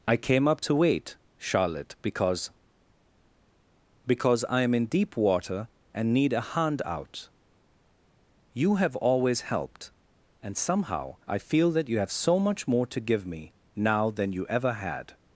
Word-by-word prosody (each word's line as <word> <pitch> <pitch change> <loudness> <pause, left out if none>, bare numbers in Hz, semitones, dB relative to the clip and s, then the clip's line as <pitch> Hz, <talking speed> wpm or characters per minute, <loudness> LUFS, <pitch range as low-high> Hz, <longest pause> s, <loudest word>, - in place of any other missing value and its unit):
"I 115 +1 +5
came 130 +4 +3
up 155 - +2
to 150 - +1
wait, 165 +2 +2 0.2
Charlotte, 85 -6 -2
because 90 -1 -1 1.6
because 125 -1 +3
I'm 125 -1 +2
in 120 -1 +2
deep 175 - -1
water 95 0 0 0.2
and 115 +2 -1
need 135 +2 +3
a 115 - +1
hand 155 +3 -1
out. - - -8 1.2
You 180 +11 +2
have 190 -4 +1
always 125 -1 +2
helped - - -6 0.5
and 100 0 -9
somehow 175 - -1
I 100 - -2
feel 165 +8 +2
that 160 -4 0
you 115 -1 0
have 100 -1 -2
so 175 +2 +3
much 200 -4 -1
more 125 0 +2
to 130 - -6
give 110 -4 -1
me 80 +1 -11 0.2
now 110 +1 +2
than 100 -2 -3
you 95 0 -5
ever 120 +1 0
had. 100 -4 -8
120 Hz, 150 wpm, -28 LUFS, 100-145 Hz, 1.6 s, I